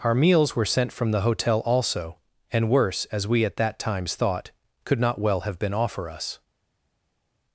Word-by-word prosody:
Our 115 -1 +3
meals 155 +2 +5
were 115 - +1
sent 125 +5 +1
from 115 -3 -2
the 105 -2 +1
Hotel 115 0 +2
also, 115 -9 -1 0.3
and 115 -1 +1
worse, 115 -8 +2
as 105 -1 -2
we 115 0 +3
at 100 - -5
that 110 -1 -1
times 95 -6 -3
thought, - - -2 0.3
could 140 - 0
not 120 -2 +1
well 105 -3 +1
have 100 -3 -6
been 100 -2 -2
offer 115 +1 -2
us. - - -7
110 Hz, 185 wpm, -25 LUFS, 105-120 Hz, 0.3 s, meals